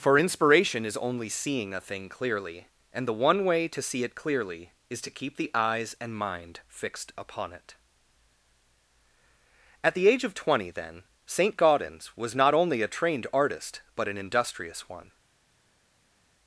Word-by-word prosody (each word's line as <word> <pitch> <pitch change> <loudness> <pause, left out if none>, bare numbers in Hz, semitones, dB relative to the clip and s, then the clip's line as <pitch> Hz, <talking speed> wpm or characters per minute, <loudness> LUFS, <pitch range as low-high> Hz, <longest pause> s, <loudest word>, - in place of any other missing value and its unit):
For 140 0 +7
inspiration 150 - +5
is 105 - -4
only 120 -2 -4
seeing 110 -3 -3
a 95 - -4
thing 95 -1 -9
clearly, 100 -7 -5 0.2
and 125 +2 -5
the - - 0
one 145 - +4
way 165 -2 +2
to 140 -3 -7
see 130 -1 -2
it 120 - -4
clearly 90 - -4 0.2
is 120 -1 -8
to - - -7
keep 140 +2 -9
the - - -4
eyes 115 0 0
and 115 -1 -9
mind 90 -5 -7
fixed - - -8
upon - - -9
it. - - -19 2.1
At 165 - +4
the 185 +2 +4
age 250 +5 +6
of 245 -7 -3
twenty, 135 - +1
then, 85 0 -11 0.2
Saint 200 +5 +1
Gaudens 145 - +3
was 120 +2 -6
not 135 +2 +6
only 155 -8 +3
a - - +1
trained 160 -2 -1
artist, 140 +1 0
but - - -2
an 100 0 -5
industrious 95 -4 -3
one. - - -16
120 Hz, 160 wpm, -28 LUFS, 100-150 Hz, 2.1 s, For